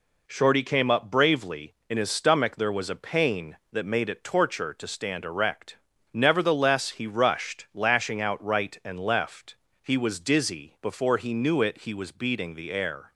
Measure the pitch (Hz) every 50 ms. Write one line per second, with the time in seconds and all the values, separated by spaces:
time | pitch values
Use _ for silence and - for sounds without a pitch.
0 | _ _ _ _ _ _ - - 135 135 135 135 131 - 147 139 123 123 120 113
1 | - 101 98 127 143 160 156 131 104 90 82 73 76 76 _ _ _ _ 113 113
2 | 104 - - - - 151 160 151 123 113 - - 110 104 101 98 92 92 92 -
3 | - - - 165 165 135 104 90 80 78 - _ _ _ - 110 92 95 113 117
4 | 117 104 92 - _ - - 180 175 - - - 92 78 71 - - - - -
5 | 113 98 92 87 85 82 85 95 107 104 80 _ - - - _ _ _ _ _
6 | _ _ - 113 127 147 160 175 170 170 156 143 139 135 139 131 - - - -
7 | 113 110 104 117 123 120 80 - - - - - - _ _ 101 107 113 120 123
8 | - - 113 107 107 104 101 - - 104 107 104 101 101 - - _ 101 92 90
9 | 92 104 117 107 78 - - - _ - - _ _ _ _ _ _ - 131 131
10 | 120 113 101 87 85 - 143 156 131 - 92 78 71 76 _ _ - 107 - -
11 | 131 127 123 107 - 120 117 117 123 147 170 147 113 107 - - - 113 107 98
12 | 98 87 - _ 123 123 123 107 90 85 80 80 85 78 90 98 95 85 73 69
13 | 69 - _